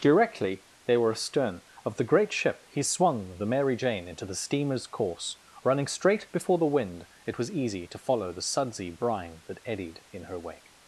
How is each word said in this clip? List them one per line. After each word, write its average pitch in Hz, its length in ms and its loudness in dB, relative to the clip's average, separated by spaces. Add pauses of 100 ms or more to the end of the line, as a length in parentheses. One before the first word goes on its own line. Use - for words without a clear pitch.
Directly 147 640 4 (220)
they 120 100 6
were 117 140 4
astern 110 500 -2 (240)
of 117 120 -4
the 143 60 0
great 190 300 4
ship, - 340 -2
he - 140 -4
swung 117 560 0
the 101 80 -2
Mary 131 300 2
Jane 107 320 -2
into 87 180 -10
the 95 100 -8
steamer's 139 520 -2
course. - 500 -4 (260)
Running 139 220 4
straight 202 460 2
before 180 260 2
the 165 80 4
wind, 101 400 0 (220)
it 110 100 -6
was 123 140 -2
easy 113 380 -2
to - 100 -14
follow 107 320 -2
the 87 100 -10
sudsy 110 500 -4
brine 87 560 -4
that 95 180 -10
eddied 95 380 -8 (100)
in 90 100 -12
her 87 160 -10
wake. 82 320 -14 (160)